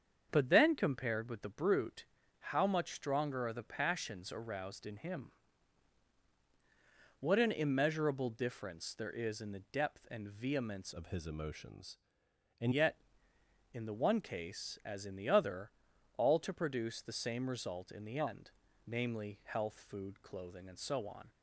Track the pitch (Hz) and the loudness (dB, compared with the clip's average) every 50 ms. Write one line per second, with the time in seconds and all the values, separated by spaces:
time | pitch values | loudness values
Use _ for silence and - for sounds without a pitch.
0 | _ _ _ _ _ _ - 156 135 127 165 214 285 330 311 - - 147 131 - | _ _ _ _ _ _ 4 4 6 10 10 10 10 10 6 4 2 2 2 0
1 | 131 120 110 110 113 117 117 104 - 104 - - 156 196 196 147 113 - _ - | 0 0 0 0 -2 -4 -6 -6 -6 -8 -4 0 2 4 4 4 2 0 _ -14
2 | - _ _ _ _ _ _ _ - - - 147 185 202 196 175 170 - - - | -18 _ _ _ _ _ _ _ -10 0 2 4 4 4 4 0 0 -2 -8 -6
3 | - 143 139 143 151 147 135 131 123 117 110 120 110 _ - - 143 160 175 165 | -2 0 2 2 2 0 0 0 -2 -2 -2 -4 -8 _ -4 -2 0 0 0 -2
4 | - - 107 90 90 - - 107 117 113 104 95 95 98 98 - - 104 104 104 | -4 -6 -8 -8 -8 -8 -8 -6 -4 -4 -4 -4 -4 -6 -8 -8 -10 -10 -10 -8
5 | - 165 185 151 - - _ _ _ _ _ _ _ _ _ _ _ _ _ _ | -6 -6 -6 -6 -8 -12 _ _ _ _ _ _ _ _ _ _ _ _ _ _
6 | _ _ _ _ _ _ _ _ _ _ _ _ _ _ _ _ _ - _ - | _ _ _ _ _ _ _ _ _ _ _ _ _ _ _ _ _ -20 _ -20
7 | - - _ _ 131 151 190 220 240 226 - - 151 147 135 135 139 160 156 160 | -20 -20 _ _ 2 4 6 6 6 4 4 2 2 4 6 6 4 4 4 4
8 | 151 151 139 131 135 123 113 - 123 123 - - - 98 85 82 - - - - | 2 2 2 2 0 0 0 0 -2 -2 -2 -4 -8 -8 -8 -8 -10 -10 -6 -6
9 | 110 98 - 117 117 110 107 107 110 104 101 98 95 _ - 131 147 - _ - | -6 -4 -2 -2 -2 -2 -2 -2 -6 -6 -6 -8 -10 _ -2 0 0 0 _ -10
10 | - - 123 110 104 101 101 104 120 131 147 139 123 110 101 95 95 - - - | -12 -10 -8 -8 -8 -8 -8 -4 -2 0 0 0 0 -2 -4 -6 -8 -8 -10 -10
11 | 85 - 104 90 78 82 76 76 78 78 71 - - 57 52 50 - - - _ | -6 -4 -4 -4 -4 -4 -4 -4 -4 -4 -6 -8 -12 -14 -16 -14 -14 -16 -16 _
12 | _ _ _ _ _ _ _ _ _ _ _ _ 117 120 127 143 156 - - _ | _ _ _ _ _ _ _ _ _ _ _ _ 0 0 4 4 2 2 2 _
13 | _ _ _ _ _ _ _ _ _ _ _ _ _ _ - 120 110 110 107 110 | _ _ _ _ _ _ _ _ _ _ _ _ _ _ -10 -8 -6 -6 -2 2
14 | 135 185 226 220 - - 110 90 85 85 - - - - - - _ - 104 98 | 2 4 2 2 0 -4 -6 -6 -6 -6 -8 -10 -10 -10 -12 -10 _ -8 -8 -8
15 | 95 101 98 95 98 123 180 208 160 104 92 90 101 - _ _ _ _ _ _ | -8 -8 -8 -4 0 6 6 6 6 4 -4 -6 -10 -12 _ _ _ _ _ _
16 | _ _ _ - 117 131 156 165 - - 180 - 180 151 131 123 113 113 - - | _ _ _ 2 6 6 6 4 2 -4 -4 -2 -2 -2 0 -2 -2 -2 -4 -6
17 | - - 110 - - 120 117 120 131 131 127 117 - 107 90 90 92 - - 101 | -10 -8 -8 -4 -4 -2 -2 -2 -2 -2 -4 -4 -4 -4 -6 -6 -8 -10 -10 -10
18 | 107 107 120 147 151 120 101 90 90 - _ - _ _ _ _ _ - 117 120 | -8 -6 -2 -2 -2 -2 -4 -8 -16 -20 _ -20 _ _ _ _ _ -4 -2 0
19 | 123 120 117 110 104 104 101 - _ - - 113 107 110 - - - - - 101 | 0 0 0 -2 -4 -6 -8 -10 _ -4 0 0 0 0 -2 -8 -14 -8 -6 -6
20 | 95 98 101 - - - - 95 90 87 90 90 92 95 92 - - - 147 131 | -6 -6 -8 -12 -14 -10 -8 -8 -8 -8 -10 -12 -12 -12 -12 -10 -4 -2 -2 -2
21 | 104 98 92 104 101 113 _ _ | -2 -4 -10 -12 -16 -18 _ _